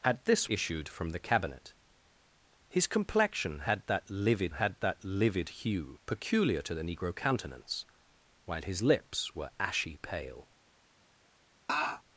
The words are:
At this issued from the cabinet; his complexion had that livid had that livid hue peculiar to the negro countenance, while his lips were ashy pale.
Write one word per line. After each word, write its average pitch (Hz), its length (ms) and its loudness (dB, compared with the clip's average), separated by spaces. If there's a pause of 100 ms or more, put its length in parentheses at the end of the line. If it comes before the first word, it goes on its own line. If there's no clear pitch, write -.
At 123 220 2
this - 240 4
issued 85 400 -2
from 82 220 -4
the 82 80 -4
cabinet; 82 560 0 (920)
his - 180 4
complexion 202 720 2
had 98 260 0
that 98 220 0
livid 98 460 2
had 101 260 0
that 95 220 0
livid 95 480 2
hue 85 560 -4
peculiar 143 560 0
to 85 140 -6
the 80 80 -4
negro 85 320 -4
countenance, - 720 -4 (600)
while 80 180 -4
his 95 200 -4
lips - 520 2
were 73 240 -6
ashy 82 440 -2
pale. 67 440 -8 (1700)